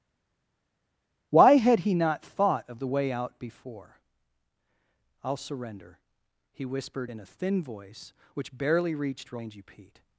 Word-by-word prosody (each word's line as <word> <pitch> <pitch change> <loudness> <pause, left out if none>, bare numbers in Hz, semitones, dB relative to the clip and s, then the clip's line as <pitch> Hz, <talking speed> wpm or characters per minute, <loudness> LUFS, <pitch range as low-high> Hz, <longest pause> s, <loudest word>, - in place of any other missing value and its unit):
Why 285 - +10
had 240 -5 +5
he 195 +1 0
not 160 -3 0
thought 200 -9 -1
of 120 -1 -14
the 135 - -6
way 135 +1 -2
out 125 0 -7
before? 115 -4 -16 1.2
"I'll 135 +3 -4
surrender," 115 - -12 0.5
he 135 - -10
whispered 130 -1 -7
in 115 -2 -12
a 100 - -17
thin 190 - -3
voice 105 - -14 0.2
which 135 -2 -9
barely 165 +4 0
reached 135 -3 -7
Rangy 110 -4 -12
Pete. - - -26
130 Hz, 135 wpm, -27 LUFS, 115-155 Hz, 1.2 s, Why